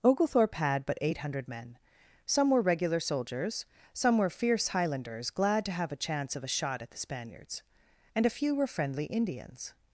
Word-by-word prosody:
Oglethorpe 255 -3 +5
had 140 -3 0
but - - -2
eight 155 +3 0
hundred 140 -3 -5
men. 120 -1 -11 0.5
Some 280 -1 +4
were 260 -2 +6
regular 175 -3 +2
soldiers, 140 - -3 0.3
some 245 -3 +4
were 200 -4 +3
fierce 235 +3 +1
Highlanders 130 -10 -2
glad 205 +2 +1
to 195 - -2
have 175 -3 -3
a 145 - -6
chance 145 -2 -3
of 140 - -8
a - - -7
shot 130 -1 -1
at 115 - -13
the - - -18
Spaniards, 120 -5 -8 0.5
and 225 +2 +3
a - - +6
few 290 +4 -1
were 280 -1 +2
friendly 150 - -3
Indians. 190 - -4
165 Hz, 185 wpm, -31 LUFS, 135-225 Hz, 0.5 s, were